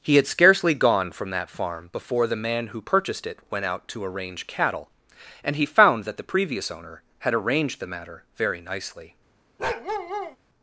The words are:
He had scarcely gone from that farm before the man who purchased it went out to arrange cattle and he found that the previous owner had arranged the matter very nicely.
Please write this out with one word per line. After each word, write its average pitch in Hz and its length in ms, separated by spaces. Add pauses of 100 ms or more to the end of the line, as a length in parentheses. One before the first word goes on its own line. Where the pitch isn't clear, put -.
He 147 120
had 139 120
scarcely 180 460
gone 107 380
from 98 180
that 90 200
farm 85 420
before 120 340
the 113 100
man 113 320
who 110 140
purchased - 460
it 87 120 (120)
went 202 140
out 92 240
to 110 140
arrange 92 440
cattle 98 420 (540)
and 143 120
he 151 120
found 135 380
that 104 120
the - 60
previous 151 480
owner 82 320 (160)
had 117 160
arranged 120 440
the 92 80
matter 85 360 (120)
very 101 260
nicely. 87 540 (1500)